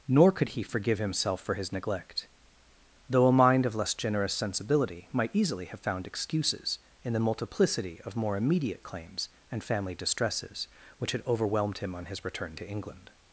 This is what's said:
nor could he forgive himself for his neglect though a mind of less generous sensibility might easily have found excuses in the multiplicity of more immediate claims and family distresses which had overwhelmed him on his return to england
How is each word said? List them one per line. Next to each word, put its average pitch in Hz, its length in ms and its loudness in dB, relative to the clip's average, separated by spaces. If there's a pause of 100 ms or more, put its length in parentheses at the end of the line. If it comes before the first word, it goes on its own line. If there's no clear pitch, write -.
nor 151 240 8
could 185 180 0
he 113 140 -6
forgive 107 360 0
himself 98 420 -2
for - 140 -2
his 95 160 -6
neglect 95 560 -6 (800)
though 127 200 6
a 131 100 6
mind 131 300 8
of 110 80 -2
less 107 180 -2
generous 104 400 0
sensibility 104 800 -2
might 117 200 0
easily 147 340 0
have 104 140 -12
found 92 280 -4
excuses - 720 -4 (240)
in 120 100 -2
the 113 60 2
multiplicity 110 800 0
of 95 140 -12
more 107 200 0
immediate 123 460 0
claims 87 480 -10 (220)
and 117 120 -4
family 98 300 -2
distresses - 760 -4 (300)
which - 140 -4
had 120 160 -4
overwhelmed 107 520 0
him 95 140 -6
on 87 120 -8
his 95 200 -10
return 82 320 -8
to 85 140 -10
england 101 420 -10 (220)